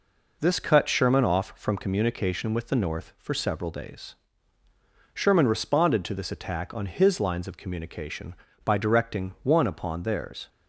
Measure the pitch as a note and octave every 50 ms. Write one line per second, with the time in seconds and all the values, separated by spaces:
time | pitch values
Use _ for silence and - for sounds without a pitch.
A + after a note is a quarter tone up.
0 | _ _ _ _ _ _ _ _ D3 F3 F3+ - - - D3+ D3 - - - -
1 | C3 B2 B2+ C3+ B2+ F#2 F2 F#2+ G2 - - - - - G#2 G2 - F#2+ F#2+ G2+
2 | A2 A#2 A2+ - G#2 F#2 F2 - - A2 A2 A#2 A#2 - C3+ B2 G2 E2 D#2+ E2
3 | - - _ _ _ - C#3+ - - - E2+ E2+ F#2 E2 D#2+ D2+ - - - -
4 | - - - _ _ _ _ _ _ _ _ _ _ _ _ _ _ _ _ _
5 | _ _ _ - - G3 G3 F3+ C#3+ A#2 A2 - - - - D3+ E3+ E3+ B2+ G2+
6 | F2+ - G2+ F#2 F#2 - - - - - A2 A2 - - - A2 G2 F#2+ - -
7 | F#3+ G3+ F3 - G#2+ F#2 F2 F2 F2 F#2+ E2+ - - F#2+ F2+ E2+ D#2+ D#2+ - -
8 | D2+ D2 - - E2 E2+ E2+ - - _ _ _ _ - G#2 G2+ G#2 G#2+ A2+ A#2
9 | A2+ - - G2 F#2 F#2+ - _ - B2 D#3 E3 C#3 G2+ D#2 - - F2 D#2+ E2+
10 | F2 A2+ G#2+ E2 A#1 G1+ - - - _ _ _ _